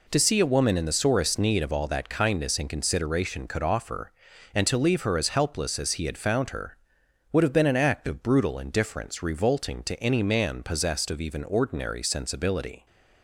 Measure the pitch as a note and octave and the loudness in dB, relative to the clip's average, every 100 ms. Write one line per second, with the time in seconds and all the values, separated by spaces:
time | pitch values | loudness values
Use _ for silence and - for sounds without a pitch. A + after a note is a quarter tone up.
0 | _ D3+ - G#3+ D#3+ C3 B2 F2+ D#2+ - | _ 2 2 2 4 4 4 2 0 2
1 | C#3 A2+ D#2 - G#2 G2+ D2 D2 D2+ C#2 | 4 4 2 2 2 2 0 -2 -2 -4
2 | - - A2 F#2+ C2+ - C#2+ D#2 - F2 | -4 0 0 0 -2 -4 -4 -4 -2 -2
3 | D#2 E2 F#2 D2 B1+ - D#2 A2 - G#1 | 0 -2 -2 -6 -8 -4 0 -2 -4 -12
4 | - _ - - - G#2 G2 B2 D#3+ F3+ | -12 _ -20 -20 -4 -2 0 2 2 2
5 | A2+ E2+ D#2 C3+ D3 - C2+ - C#2+ - | 0 0 0 0 0 -2 -4 -4 -4 -2
6 | D2+ - G#2+ A#2 C3 G#1+ G1+ - _ _ | -4 -2 -2 0 -2 -8 -12 -16 _ _
7 | _ _ _ D#3+ D#3+ D#3 D#3 B2+ C#3+ - | _ _ _ 2 4 4 4 4 2 0
8 | - C#2+ A2+ C3+ F#2+ C2+ C2+ G#2+ G#2+ - | -4 -4 4 4 4 -4 -2 0 0 -4
9 | G1+ - E2+ D2+ A2 C#3 - B1+ - - | -10 -6 -6 0 2 2 -4 -8 -8 -4
10 | A#2+ B2+ G2+ A2 F#2 B1+ - D#2+ E2+ D2 | 0 2 2 2 0 -4 -6 -2 0 -2
11 | - D#2 D#2+ D2+ - G#2 C3+ C#2+ A#1 A#1 | -4 -4 -4 -6 -2 0 0 -2 -6 -4
12 | - D2 C2 C#2 F2+ F2+ C2 - _ _ | -4 -4 -4 -2 0 0 -4 -12 _ _
13 | _ _ | _ _